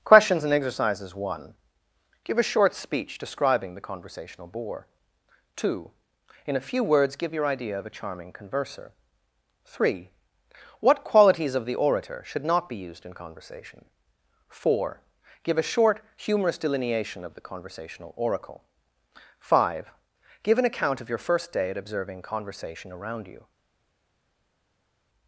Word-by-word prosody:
QUESTIONS 210 -6 +10
AND 150 - 0
EXERCISES 110 -9 0
one. 95 -6 -6 0.7
Give - - -3
a - - +6
short - - +4
speech - - -5
describing 90 -2 0
the 100 - -13
conversational 90 -1 -12
bore. 115 +4 -8 0.7
Two. - - -3 0.5
In 140 - -2
a 135 0 -3
few 255 0 0
words 140 - +4
give 165 +3 -5
your 155 -2 -1
idea 125 -8 -2
of - - -10
a 110 - -11
charming 90 -2 -10
converser. 125 +7 -7 0.7
Three. 90 0 -1 0.7
What 280 +5 +5
qualities 185 -10 +7
of 130 -3 -1
the 125 - -3
orator 145 - 0
should - - -6
not 170 +2 +2
be 120 - -8
used 90 -3 -12
in 90 - -13
conversation. 80 -2 -16 0.6
Four. - - -1 0.4
Give 165 -1 0
a 160 - +2
short 220 -3 +4 0.2
humorous 200 -5 0
delineation 115 - -2
of 85 - -12
the - - -16
conversational - - -13
"oracle." - - -4 0.8
Five. - - +2 0.5
Give 225 +3 +4
an 255 - +4
account 145 - 0
of 120 - -13
your 115 -1 -2
first 175 0 -1
day 95 - -1
at 95 - -6
observing 95 -2 -7
conversation 100 -4 -8
around 105 +3 -8
you. 90 - -19
120 Hz, 140 wpm, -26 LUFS, -, 0.8 s, QUESTIONS